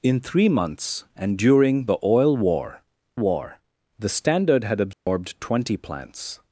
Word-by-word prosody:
In 130 0 +2
three 185 - +2
months 85 - -2
and 95 +1 -3
during 135 +3 +4
the - - -1
Oil 135 +5 +4
War 95 -9 -2 0.3
War - - -3 0.4
the - - -4
Standard 155 - +2
had 110 -1 -2
absorbed 95 -1 -4
twenty 115 -3 -2
plants. 70 -8 -11
115 Hz, 140 wpm, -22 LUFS, 95-135 Hz, 0.4 s, during